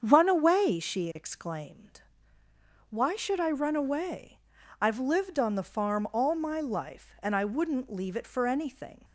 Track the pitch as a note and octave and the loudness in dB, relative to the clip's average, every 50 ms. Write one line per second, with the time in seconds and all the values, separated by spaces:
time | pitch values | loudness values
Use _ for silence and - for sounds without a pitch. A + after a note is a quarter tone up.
0 | - G#3 C4+ D#4 E4+ F#4+ F#4 D#4+ D4+ E4 F4+ G4+ G#4 E4 F3+ E3 - - - G3 | 6 8 8 8 8 6 4 6 6 4 6 6 4 2 0 0 -4 -4 -4 -2
1 | F3 E3+ E3 - - - - - - E3+ D#3+ D#3 D3+ D3 D3+ - G3+ G#3 _ - | -4 -4 -6 -8 -10 -12 -12 -10 -8 -8 -8 -8 -10 -12 -16 -20 -20 -20 _ -20
2 | - _ _ _ _ _ - - - _ _ - _ - - - _ _ G#3+ A3 | -20 _ _ _ _ _ -20 -20 -20 _ _ -20 _ -20 -20 -20 _ _ -2 0
3 | B3+ D4+ G4 A4 - - G4 F4 E4+ D#4+ D4+ C4 D4 D4 D4+ D4+ C#4+ C4 C#4+ D4+ | 0 0 0 -4 -2 -2 0 0 0 0 0 0 0 0 0 0 0 -2 -2 -2
4 | F4+ F#4 A#3+ - - - - _ _ _ _ - - - - _ G#3 G#3+ G#3+ A#3 | -4 -6 -8 -10 -12 -18 -20 _ _ _ _ -20 -20 -20 -6 _ 0 0 0 0
5 | C4 C4 D#4 F#4 G4 F#4+ E4 C#4+ A#3+ G#3+ G#3 G3 F3+ - - G#3+ G#3 G#3 G#3 G#3 | 0 2 2 0 0 0 0 0 0 2 0 -2 -4 -4 -4 -2 -2 0 0 -2
6 | G#3 - - A3+ B3+ D4 E4 E4 D#4 D4+ D#4 D#4+ D4+ B3+ G#3+ F3 C3+ D3 - - | -2 -2 -2 0 0 0 0 -2 -2 -4 -4 -4 -4 -2 -4 -4 -4 -6 -12 -18
7 | - - - - - G#3 G#3 G3 G3+ G#3 A3 C#4+ E4+ D#4+ D4 B3+ C4+ - G#3+ F#3 | -20 -20 -20 -6 -4 -2 0 0 0 0 0 -2 0 0 -2 -4 -4 -6 -6 -4
8 | F#3+ F#3 F3+ A3 - - - B3+ B3 A#3+ B3+ C#4+ D#4+ C#4 - - C3+ - - - | -4 -4 -4 -6 -8 -6 -2 -2 0 0 0 -2 -2 -6 -8 -10 -14 -14 -14 -20
9 | - - | -20 -20